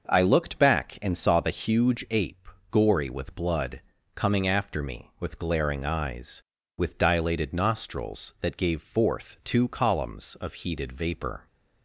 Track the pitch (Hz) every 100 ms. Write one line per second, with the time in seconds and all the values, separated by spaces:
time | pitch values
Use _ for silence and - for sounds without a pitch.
0 | - 92 92 147 - - 139 92 - -
1 | 101 87 - 85 82 - - 113 123 120
2 | - 113 78 - - - _ 107 107 87
3 | 69 65 65 - 85 80 65 65 _ _
4 | _ - 104 101 95 98 - 78 71 60
5 | - _ 85 - 82 82 73 71 71 80
6 | 71 60 60 - _ _ _ - 85 -
7 | 85 87 82 82 73 87 104 110 - 67
8 | 53 52 - _ 87 - 90 80 - -
9 | 104 58 - - - 123 123 - 120 87
10 | 62 52 - - 85 - 90 76 65 65
11 | 85 82 65 50 _ _ _ _